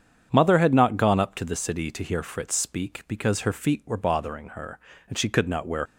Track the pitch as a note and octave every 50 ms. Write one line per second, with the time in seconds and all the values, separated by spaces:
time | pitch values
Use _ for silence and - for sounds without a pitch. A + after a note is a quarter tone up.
0 | _ _ _ _ _ _ - C3 D#3 F3+ F#3 D#3+ E3+ D#3 C3+ C3+ B2+ A2 G#2+ G2+
1 | A2+ G#2+ G2 F#2+ G2 - _ - G2 E2 E2+ - - - E2+ E2+ D#2+ D2+ - -
2 | F2+ - F#2 E2 E2 - - - E2 - - - - - - F2+ F#2 G2+ _ -
3 | - - A2 G#2 - A2 G2+ - - G#2+ G2 - - D3 D3 - _ - A#2+ F#2
4 | - - E2 D#2 D2+ D2+ D2+ D2+ D#2 - - - D2+ F2+ - _ _ - - -
5 | _ _ A#2+ - - G#2 - A#2+ F#2 F2+ F2 D#2 D2 D#2+ E2 D#2 D2 - _